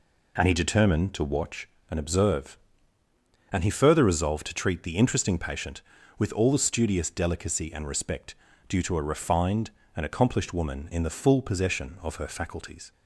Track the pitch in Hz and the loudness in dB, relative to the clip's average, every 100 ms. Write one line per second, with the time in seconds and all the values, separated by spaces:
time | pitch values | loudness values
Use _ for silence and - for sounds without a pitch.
0 | _ _ _ - 92 87 82 107 107 80 | _ _ _ 2 2 2 2 4 4 4
1 | 95 - 73 71 - - - _ _ 80 | 0 -2 -4 -2 -4 -10 -18 _ _ -6
2 | 76 87 104 76 - - _ _ _ _ | 0 2 2 2 -4 -20 _ _ _ _
3 | _ _ _ _ _ 95 92 - 139 165 | _ _ _ _ _ 0 0 4 6 8
4 | 113 78 78 78 - - 101 87 87 82 | 6 4 0 -2 -6 -4 -2 -2 -4 2
5 | 123 - - 87 - 73 76 67 _ - | 2 2 0 -2 -4 -8 -10 -12 _ -20
6 | - - 104 - 120 139 - - 113 92 | -20 -4 -2 2 2 4 0 0 2 2
7 | 85 - 87 85 - - 78 76 73 - | -2 -2 -2 -2 -4 -6 -6 -8 -6 -6
8 | - 78 - - _ _ _ 95 - 85 | -4 -8 -8 -20 _ _ _ -2 0 -2
9 | 73 78 - 85 90 107 110 _ _ - | -2 -6 0 2 2 0 -4 _ _ -8
10 | 76 - 123 - - 87 78 67 80 85 | -6 2 2 2 -2 -4 -4 -6 -6 -2
11 | 82 - 139 135 - 92 92 - 71 87 | -2 0 2 2 0 -2 -2 -2 -8 -8
12 | 80 - 73 - 85 82 - - - _ | -10 -8 -10 -8 -8 -8 -14 -18 -20 _